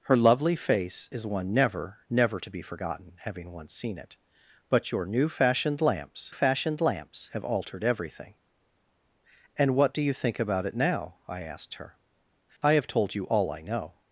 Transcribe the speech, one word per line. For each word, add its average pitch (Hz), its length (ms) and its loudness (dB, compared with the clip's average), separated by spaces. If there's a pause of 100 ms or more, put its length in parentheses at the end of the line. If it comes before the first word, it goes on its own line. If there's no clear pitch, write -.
Her 131 120 6
lovely 127 380 6
face 98 560 0
is 113 140 -6
one 98 280 -2
never, 101 460 0 (100)
never 117 300 2
to - 100 -10
be 95 120 -8
forgotten, 87 580 -8
having 87 320 -10
once 80 220 -12
seen 107 240 -6
it, - 200 -16 (500)
but - 240 2
your 98 140 -2
new 123 240 0
fashioned 143 520 0
lamps 95 520 -2
fashioned 151 500 0
lamps 95 520 -2
have 110 100 -6
altered 92 400 -4
everything." 110 520 -4 (1200)
"And 135 200 2
what 135 180 4
do 151 80 -2
you 143 120 0
think - 260 -2
about 98 260 0
it - 80 -4
now?" 127 440 -2 (100)
I 90 140 -6
asked 78 340 -10
her. - 220 -16 (640)
"I 147 120 4
have 147 140 2
told 104 260 0
you 101 120 -2
all 98 260 2
I 78 100 -8
know. 90 360 -6 (140)